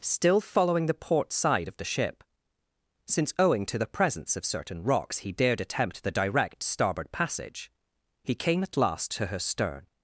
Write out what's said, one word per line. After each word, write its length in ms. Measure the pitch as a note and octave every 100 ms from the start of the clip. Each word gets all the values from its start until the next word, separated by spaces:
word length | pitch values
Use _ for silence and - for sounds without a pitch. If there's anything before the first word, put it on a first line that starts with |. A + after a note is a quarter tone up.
Still 400 | - - F3 G3+
following 460 | - G#3 F3+ E3+ D#3+
the 60 |
port 360 | D3+ - D#3+ -
side 380 | - D#3+ A2+ E2+
of 100 | -
the 60 |
ship, 400 | - - G#2+ - _ _ _ _ _ _ _ _ -
since 280 | - D3+ -
owing 280 | F#3 A2+ G2
to 120 | A2
the 80 | G#2+
presence 500 | - F#3 E2 - F#2
of 100 | -
certain 360 | - - E2+
rocks 360 | G2+ B2 - -
he 120 | G2+
dared 260 | F2+ B2+ A2
attempt 440 | F#2+ - A2 -
the 80 | G2+
direct 520 | F2+ G2 B2+ A2 -
starboard 480 | - - G#2 E2+ D2+
passage, 580 | - E3+ - - - - _ _ _ _ _
he 100 | -
came 300 | B2 E3+ E3+
at 140 | F#3+ -
last 340 | A2 D#2+ -
to 140 | - G2
her 140 | F#2+
stern. 480 | - - G2 C#2 F2+ _